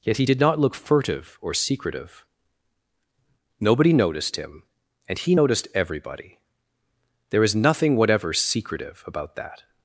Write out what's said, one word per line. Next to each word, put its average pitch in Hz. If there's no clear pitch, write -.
Yet 110
he 135
did 127
not 151
look 139
furtive 98
or 85
secretive. -
Nobody 120
noticed 87
him, 76
and 95
he 180
noticed 143
everybody. 78
There 107
is 107
nothing 147
whatever 107
secretive -
about 78
that. -